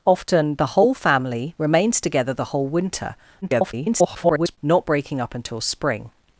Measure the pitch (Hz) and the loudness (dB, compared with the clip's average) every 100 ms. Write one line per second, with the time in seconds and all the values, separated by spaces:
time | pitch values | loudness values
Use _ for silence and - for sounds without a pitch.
0 | - 180 - 175 151 143 143 - 226 269 | 4 2 2 2 2 0 0 4 4 4
1 | 165 139 131 120 139 - 156 165 214 - | 2 2 0 -4 -6 -4 2 2 2 0
2 | 175 147 127 127 127 143 139 165 185 - | 0 0 0 -4 -4 -2 -2 -2 -4 -6
3 | 101 - _ _ 190 120 185 117 160 233 | -10 -12 _ _ -2 0 0 -4 -4 0
4 | 175 - 170 151 170 _ 147 175 - 147 | 0 2 0 2 -2 _ 2 2 2 -2
5 | - 135 117 123 - 113 - - 151 107 | -2 -6 -6 -8 -8 -8 -6 -4 -4 -4
6 | 117 _ _ | -8 _ _